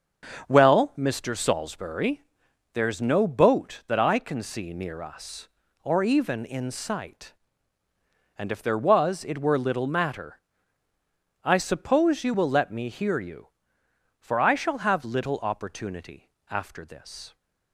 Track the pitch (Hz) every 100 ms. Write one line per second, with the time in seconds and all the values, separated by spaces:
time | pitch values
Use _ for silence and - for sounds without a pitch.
0 | _ _ - - - 135 135 143 285 -
1 | 139 127 - 113 - 82 78 - 87 82
2 | 226 294 _ _ _ _ _ 120 113 110
3 | 120 165 214 123 190 269 - - - 110
4 | 123 220 - 131 104 117 87 85 92 82
5 | 80 - - - - _ _ _ 127 170
6 | 202 285 233 117 113 131 127 - - 202
7 | 90 _ - _ _ _ _ _ _ _
8 | _ _ _ - 101 104 120 110 147 208
9 | 156 190 - 147 147 143 127 123 131 170
10 | 170 - 76 - _ _ _ _ _ _
11 | _ _ _ _ 143 185 - 175 - 277
12 | 339 285 247 202 160 139 - 113 120 -
13 | 208 156 87 73 - _ _ _ _ _
14 | _ _ _ 117 165 285 - 277 202 185
15 | 117 127 135 139 107 107 95 - 107 90
16 | - 71 _ _ _ 104 98 - 80 78
17 | - - - _ _ _ _